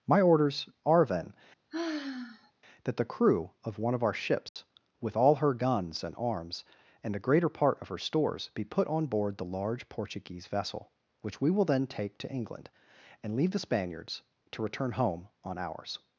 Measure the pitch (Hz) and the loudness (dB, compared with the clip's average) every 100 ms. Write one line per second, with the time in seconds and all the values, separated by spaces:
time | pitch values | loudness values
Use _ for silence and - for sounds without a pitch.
0 | - 175 180 160 147 139 - _ 143 170 | 4 6 8 8 6 0 -12 _ 4 6
1 | 131 90 - - - _ _ 320 330 302 | 6 2 -4 -16 -20 _ _ -6 -4 -4
2 | 277 254 233 220 _ _ - - - 120 | -8 -10 -12 -16 _ _ -20 -8 -6 -4
3 | 113 - 233 101 82 _ 117 104 117 123 | -4 4 4 4 0 _ -10 -4 -2 2
4 | 117 95 - - - - _ _ _ _ | 0 0 -2 -2 -2 -18 _ _ _ _
5 | 113 107 131 143 147 120 127 117 87 80 | -4 4 4 6 2 2 2 2 -2 -6
6 | 85 - 120 98 85 - - _ _ _ | -8 -4 -4 -4 -6 -12 -14 _ _ _
7 | 117 101 110 156 170 - 143 - - 90 | -6 -4 2 4 2 2 0 0 -6 -8
8 | - 156 143 - - - 104 - - 160 | -2 0 0 -2 -8 -6 -2 -2 0 0
9 | 151 107 104 98 90 95 101 123 - - | 0 0 -2 -4 -6 -4 -4 -4 -8 -8
10 | 101 101 - 90 - 101 98 - - _ | -8 -8 -10 -14 -4 -4 -4 -8 -14 _
11 | _ _ 107 - 143 196 170 131 135 - | _ _ -10 0 2 4 4 2 0 -2
12 | 101 _ - 131 113 - - _ _ - | -6 _ -8 -6 -6 -10 -14 _ _ -20
13 | - - 107 113 180 190 - 117 90 80 | -20 -10 -4 0 2 0 0 0 0 -8
14 | - - _ _ _ - 107 - 131 110 | -10 -14 _ _ _ -6 -6 -4 -4 0
15 | 117 85 92 _ 95 90 87 - - - | 0 -2 -12 _ -10 -8 -8 -8 -12 -14
16 | _ | _